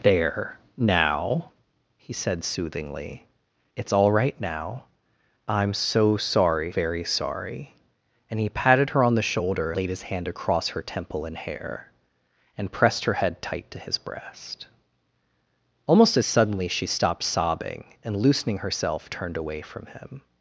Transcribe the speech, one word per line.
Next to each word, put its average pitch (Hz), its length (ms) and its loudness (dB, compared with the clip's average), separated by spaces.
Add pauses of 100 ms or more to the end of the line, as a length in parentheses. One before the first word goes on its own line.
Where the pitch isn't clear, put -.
"There 92 540 2 (180)
now!" 90 760 2 (480)
he - 140 -14
said 87 300 -4
soothingly. 76 840 -8 (480)
"It's - 180 -4
all 101 180 6
right 110 300 2
now. 85 440 -6 (640)
I'm 101 280 2
so 107 420 2
sorry 85 560 2
very 85 340 -2
sorry," 95 720 -6 (560)
and 110 80 -2
he 107 100 0
patted 131 420 4
her 135 120 4
on 120 140 6
the 107 60 2
shoulder 90 520 0
laid 92 160 -2
his 92 120 -6
hand 87 240 -6
across 85 420 -2
her - 120 -6
temple 80 460 -6
and 80 100 -8
hair, - 560 -10 (640)
and 101 160 -6
pressed - 320 2
her 107 100 2
head 87 280 -2
tight - 280 -8
to - 80 -14
his - 200 -6
breast. - 680 -14 (1160)
Almost 214 320 6
as 123 80 4
suddenly 101 460 2
she - 160 -4
stopped - 380 0
sobbing 82 800 -4
and 107 120 -4
loosening 113 440 2
herself 85 500 -4
turned 85 260 -8
away 78 260 -6
from - 260 -16
him. - 340 -16 (200)